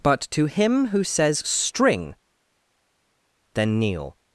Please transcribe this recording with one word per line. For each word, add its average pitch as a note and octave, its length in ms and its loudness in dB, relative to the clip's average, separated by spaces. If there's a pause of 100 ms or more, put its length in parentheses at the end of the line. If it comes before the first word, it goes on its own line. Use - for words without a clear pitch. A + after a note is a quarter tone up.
But C#3+ 280 2
to D3+ 140 0
him A3+ 420 2
who G3 160 0
says D3+ 360 0
"string," A2 760 -2 (1400)
then A2 240 2
kneel. F2 380 -2 (180)